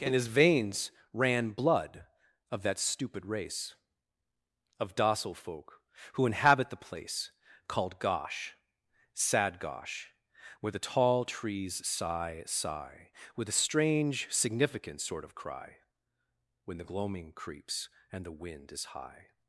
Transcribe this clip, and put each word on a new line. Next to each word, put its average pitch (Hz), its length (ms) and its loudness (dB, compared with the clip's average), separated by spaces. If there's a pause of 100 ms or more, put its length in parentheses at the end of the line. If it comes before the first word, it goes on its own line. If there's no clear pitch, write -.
In 139 120 2
his 127 120 4
veins 120 640 4 (220)
ran 120 380 4
blood 117 540 0 (440)
of 98 140 -4
that 98 160 2
stupid - 440 -2
race 98 520 -6 (1040)
Of 101 160 -4
docile 107 400 2
folk, - 480 -12 (300)
who 131 120 2
inhabit 131 460 6
the - 40 -12
place - 560 -10 (360)
Called 92 320 -2
Gosh, - 560 -2 (580)
sad 101 460 2
Gosh, - 540 -8 (460)
where 107 120 -4
the 98 80 -6
tall 123 440 4
trees 98 640 -6
sigh 85 600 -2
sigh - 640 -6 (240)
With 117 120 -4
a - 160 2
strange, 151 680 2
significant 117 680 0
sort 80 220 -6
of 76 120 -18
cry - 420 -10 (880)
When 85 140 -8
the 87 100 -12
gloaming 92 460 -4
creeps - 560 -10 (200)
and 95 140 -8
the 80 160 -12
wind 78 320 -10
is 71 140 -8
high. 65 440 -14 (200)